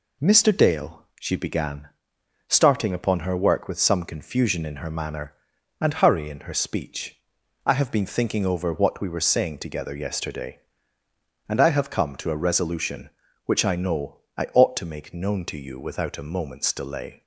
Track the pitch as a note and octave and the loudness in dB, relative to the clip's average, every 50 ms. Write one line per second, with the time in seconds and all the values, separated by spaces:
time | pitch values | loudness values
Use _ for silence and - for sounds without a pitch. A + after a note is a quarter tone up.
0 | _ _ _ _ C#3 F3+ G#3+ - - A3 G3 - B2 F#2+ E2 D2+ C#2+ D#2+ - - | _ _ _ _ 4 6 6 8 6 6 6 8 6 6 6 2 -4 -8 -12 -16
1 | _ _ _ _ - - F#2 - - D#2+ - E2 D2+ D2 C#2+ D2 D2 - _ _ | _ _ _ _ -4 -2 -2 -2 -2 -2 -2 -2 -2 -2 -4 -8 -12 -16 _ _
2 | _ _ _ _ _ _ _ _ _ _ - - - D3 C3 - - G2+ F#2 F2 | _ _ _ _ _ _ _ _ _ _ 2 6 6 6 6 4 -2 -2 -2 0
3 | - G2 F#2 F2 F2 F#2 F#2 F2+ F#2+ G2 E2+ - - - F2 - - - G#2 F2+ | 2 2 0 2 0 -2 -2 2 4 4 4 2 0 -8 -4 -2 2 2 2 2
4 | E2+ - E2+ D2+ - - - B2+ B2+ G#2 - E2+ D#2+ D#2 D2+ D2 F2+ D#2+ D#2+ E2 | 0 -6 -8 -10 -10 -4 0 0 2 2 0 -2 -2 -4 -6 -6 -8 -6 -4 -4
5 | D#2 D2+ D2+ D2+ D2+ D2 _ _ _ _ _ _ _ _ _ _ D#3 D3+ - - | -4 -4 -4 -6 -8 -10 _ _ _ _ _ _ _ _ _ _ -2 -2 2 6
6 | G3+ E3+ G#2 E2 D2+ D2+ D2 D2 - - D#2 - - - - F#2+ C2+ - - - | 6 6 6 4 -2 -6 -10 -10 -10 -6 -4 -4 -4 -2 -4 -4 -4 -6 -10 -10
7 | - - _ _ _ _ _ _ _ _ _ _ _ - B2+ C3 C#3 B2 - G#2+ | -10 -10 _ _ _ _ _ _ _ _ _ _ _ 0 2 2 0 0 0 -2
8 | G2 - - - A#2+ A2+ - G#2+ G2 F#2 F#2 E2+ E2+ F2 D#2+ D#2+ G2+ F#2 - - | -2 0 0 -2 0 0 0 0 0 0 0 0 -2 -2 2 2 2 2 2 -2
9 | G2+ F2+ E2 E2+ - - - A#2 G2+ E2 D2+ C#2+ - D#2 C#2+ D2 C#2 C#2+ D2 C#2+ | -6 -6 -4 -2 -2 0 0 0 -2 -2 -6 -8 -10 -8 -6 -6 -6 -6 -6 -6
10 | D2 C2+ - - - D2 C#2 - B1+ C2 - _ _ _ _ _ _ _ _ _ | -6 -6 -6 -6 -6 -6 -6 -6 -8 -8 -10 _ _ _ _ _ _ _ _ _
11 | _ _ _ _ _ _ _ _ _ - G#2+ A2+ C#3 E3 C#3+ D3 C#3 - - A2+ | _ _ _ _ _ _ _ _ _ -2 2 4 4 4 4 2 -2 0 0 0
12 | E2 C#2+ C#2 - - E2+ D#2 D2+ E2 F2 E2+ - F2+ E2 E2+ D#2+ - - D2 C2 | 0 0 -2 -6 -4 -2 -2 0 0 0 0 0 0 -2 -2 -4 -4 -6 -6 -8
13 | C2+ - _ _ _ _ _ _ _ - G#2+ - - G#2 F2+ F2+ F2+ F#2+ E2+ D2+ | -12 -18 _ _ _ _ _ _ _ -2 0 2 2 0 0 0 0 0 0 0
14 | C#2+ C#2+ - _ _ _ _ - E2 - - B2 B2+ - - - F#2+ E2 D#2 D2+ | -2 -6 -10 _ _ _ _ -6 -6 2 6 6 6 6 4 -8 -8 -6 -8 -10
15 | - - - E2+ F#2 G2+ G#2 F#2+ E2+ - - D2 C#2 C2 C2 C2 C#2+ D#2+ C#2+ - | -10 -10 -8 -4 -2 -2 -2 -2 -4 -6 -8 -8 -8 -10 -10 -8 -8 -6 -4 -4
16 | E2+ D2+ - - D2 D2+ E2+ F#2 D#2+ C#2+ B1+ C2+ - - - - C#2+ C#2 C#2 C2+ | -4 -4 -4 -8 -8 -4 -4 -4 -4 -4 -6 -4 -4 -4 -4 -4 -6 -6 -6 -8
17 | B1+ C2+ - _ _ | -8 -10 -14 _ _